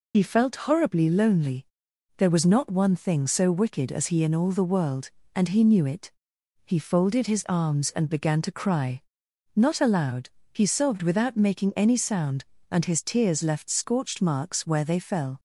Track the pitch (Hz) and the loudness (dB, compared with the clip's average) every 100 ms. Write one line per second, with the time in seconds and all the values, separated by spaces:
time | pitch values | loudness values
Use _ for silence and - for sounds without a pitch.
0 | _ 214 185 226 254 - - 320 320 170 | _ 0 2 0 0 -4 -2 0 2 2
1 | 160 180 220 180 143 131 - _ _ _ | 2 2 2 2 0 -6 -10 _ _ _
2 | _ - 185 165 175 214 294 185 196 180 | _ 0 2 4 4 2 2 0 0 0
3 | - 156 139 - 180 175 226 - 127 - | -2 -2 -2 0 0 2 -2 -2 -4 -4
4 | - 165 160 160 180 190 175 190 156 135 | -2 0 0 0 0 0 0 0 -2 -4
5 | - - - - 180 208 220 214 139 151 | -8 -20 -10 -2 0 4 6 4 2 -4
6 | - _ _ _ _ _ _ 165 - 175 | -12 _ _ _ _ _ _ -4 0 0
7 | 190 240 226 214 - 175 160 143 143 - | 2 0 -2 -4 -2 -2 0 0 -2 -4
8 | 151 151 165 156 160 - 208 165 127 127 | -4 -2 0 0 -2 -4 -2 -2 -2 -6
9 | _ _ _ _ _ - 262 320 262 196 | _ _ _ _ _ 0 0 2 2 2
10 | 139 123 - - - - 202 - 285 190 | 0 -4 -10 -20 -12 -2 0 2 0 0
11 | 170 180 247 233 202 190 196 196 214 247 | 0 0 0 2 0 2 -2 2 2 2
12 | - 196 147 135 - - - 175 165 160 | 0 -2 -2 -4 -8 -20 -4 -2 0 -2
13 | - 233 214 151 160 151 - - - 240 | -2 0 0 0 -2 -4 -4 -6 -2 -4
14 | - - 180 139 147 - 165 151 147 175 | -4 -2 0 0 -4 -6 -2 -2 0 -2
15 | - 185 135 135 | -2 -4 -4 -6